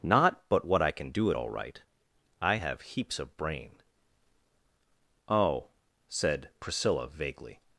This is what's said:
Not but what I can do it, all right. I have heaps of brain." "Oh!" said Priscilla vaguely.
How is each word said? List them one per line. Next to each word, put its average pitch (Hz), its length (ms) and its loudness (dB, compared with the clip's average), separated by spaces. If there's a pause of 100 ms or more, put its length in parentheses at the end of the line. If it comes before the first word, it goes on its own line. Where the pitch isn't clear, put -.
Not 127 460 4
but 95 160 4
what 87 160 4
I 76 100 2
can 69 200 -12
do 104 180 0
it, 71 80 2
all 60 140 -4
right. 53 320 -10 (600)
I 98 160 2
have 80 280 -4
heaps - 380 -8
of 69 180 -10
brain." 73 400 -6 (1500)
"Oh!" 92 400 2 (400)
said 71 400 -2 (100)
Priscilla - 480 -2
vaguely. 69 540 -10 (180)